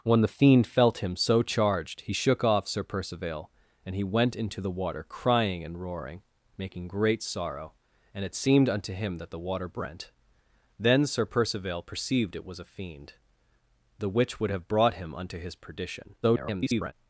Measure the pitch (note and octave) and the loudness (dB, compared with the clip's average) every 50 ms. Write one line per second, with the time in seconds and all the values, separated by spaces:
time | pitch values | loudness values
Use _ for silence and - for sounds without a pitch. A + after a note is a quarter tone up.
0 | _ A#2 A#2 A2+ A2 G#2 - - C#3 C#3 C3+ B2+ A2+ - - B2+ B2 A#2 - - | _ 6 6 6 6 2 4 6 8 10 10 8 6 4 4 4 4 4 4 0
1 | A2 F2+ F2+ - - - A2+ A#2 A#2+ - - A#2+ G#2+ G#2 G2 F2 D#2+ - - - | -6 -6 -2 -2 2 2 4 2 2 0 0 0 2 2 2 0 -4 -8 -14 -12
2 | - - G2+ - - C3+ C3 - - A#2 G#2+ G2+ - - - G#2 F#2+ - - G2 | -8 -6 -4 0 2 2 2 4 4 2 2 2 0 -2 -6 -6 -6 -4 -6 -6
3 | F#2 - F2+ E2+ F#2 E2+ D#2+ D2+ - _ _ _ _ _ _ _ _ F#2+ F#2 G2 | -6 -8 -10 -8 -6 -6 -6 -8 -10 _ _ _ _ _ _ _ _ -8 -6 -4
4 | G2+ F#2 G2 A2+ A#2+ B2 A#2 G#2 A2+ G2+ - - F#2+ G2 F2+ F#2 F#2 E2+ D2+ D2+ | -4 0 2 2 2 2 0 -4 -6 -6 -6 -6 -6 -6 -4 -4 -4 -4 -6 -8
5 | D#2 _ - - - B2 A#2+ A#2 A2+ G2+ F#2 E2+ E2 D#2+ E2+ F2 F2+ F2+ F2 E2+ | -12 _ -16 -2 2 2 2 4 2 0 -2 -6 -8 -10 -10 -10 -8 -8 -8 -8
6 | C2+ C2 E2 G2 _ _ _ _ _ _ _ - F#2+ F#2 - F2+ F2 F2 F#2 G2+ | -10 -10 -14 -16 _ _ _ _ _ _ _ -10 -10 -10 -8 -10 -10 -8 -2 0
7 | G#2+ A2 A2+ A2 - - - G2+ F2 D#2+ C#2 C#2+ D#2 D#2 _ _ _ _ _ _ | 2 2 2 0 -2 -8 -6 -6 -6 -6 -6 -8 -12 -14 _ _ _ _ _ _
8 | _ _ _ G2 G2 F#2 - - - C3+ C#3 C#3 C3+ A#2+ G2+ G#2 - - F#2+ F#2 | _ _ _ -8 -8 -6 -6 -2 2 4 6 6 6 4 2 -2 -4 -6 -8 -6
9 | A2 G2+ F2 E2+ E2 - - E2 E2+ F2+ F#2+ F#2 F2+ F2 _ - G2 - D#2 D#2+ | -6 -6 -6 -8 -10 -10 -10 -10 -6 -6 -6 -6 -6 -8 _ -8 -10 -10 -10 -14
10 | - - _ _ _ _ _ _ _ _ _ _ _ _ _ - G2+ A#2 B2+ C3+ | -18 -18 _ _ _ _ _ _ _ _ _ _ _ _ _ 0 4 4 6 4
11 | D3 C#3 - - A2 - - B2 A2+ - - G#2 F2+ F#2+ F2 F2 F2 - - - | 4 2 0 -2 -4 0 0 0 0 0 -2 -6 -6 -6 -6 -6 -8 -10 -12 -10
12 | - - C3+ B2+ A2+ F2 E2 E2 - F#2 F2+ F#2 E2 _ _ - F#2+ F2 D#2 C#2 | -4 -2 0 0 0 -2 -4 -10 -12 -10 -12 -14 -14 _ _ -12 -12 -12 -12 -16
13 | C#2+ C#2 - _ _ _ _ _ _ _ _ _ _ _ _ _ _ _ _ - | -18 -20 -20 _ _ _ _ _ _ _ _ _ _ _ _ _ _ _ _ -6
14 | G#2+ G2 F#2 A#2 B2 - - - A2 G2 G2 F2+ E2+ _ G#2+ G#2+ A2+ A#2 F#2+ F2+ | -6 0 2 2 2 2 0 -4 -2 -2 -2 -4 -4 _ 4 4 4 4 2 -2
15 | F2+ D#2+ D2 D#2 F2+ F2 - F2 E2 F2+ - _ - - D#2+ F#2 F2+ F2 - - | -10 -10 -10 -10 -10 -10 -10 -10 -10 -12 -12 _ -18 -16 -10 -10 -10 -10 -10 -14
16 | - - - _ - A2+ A#2 A#2+ - - G#2+ F#2 - - B2 G#2+ F2 C#2+ - _ | -14 -18 -12 _ 2 2 2 2 0 -4 -4 -2 0 0 0 -2 -2 -4 -10 _
17 | _ | _